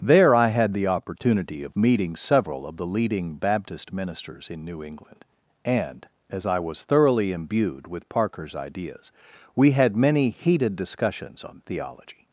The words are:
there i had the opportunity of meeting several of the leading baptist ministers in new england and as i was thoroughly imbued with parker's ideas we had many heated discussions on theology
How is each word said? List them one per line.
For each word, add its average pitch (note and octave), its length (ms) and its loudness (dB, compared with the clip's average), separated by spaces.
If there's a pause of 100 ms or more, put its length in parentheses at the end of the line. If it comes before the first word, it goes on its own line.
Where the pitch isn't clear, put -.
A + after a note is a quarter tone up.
there D3+ 300 6
i A#2 140 6
had A2 260 2
the G2 140 0
opportunity F2+ 720 0
of C#2 160 -8
meeting G#2 400 2
several D#2+ 500 0
of D#2+ 120 -12
the F2 100 -6
leading F#2+ 480 -2
baptist G2+ 580 -4
ministers F#2 560 -10
in D#2+ 160 -12
new E2 160 -10
england D2+ 440 -16 (400)
and F#2 420 -4 (240)
as G2 160 -6
i F2+ 140 0
was E2 240 -8
thoroughly B2+ 480 2
imbued E2 560 -2
with E2+ 200 -10
parker's F2+ 460 -4
ideas D2 560 -10 (460)
we C#3 160 6
had B2+ 240 4
many C3+ 340 2
heated C3 460 0
discussions - 680 -6
on - 240 -18
theology - 640 -10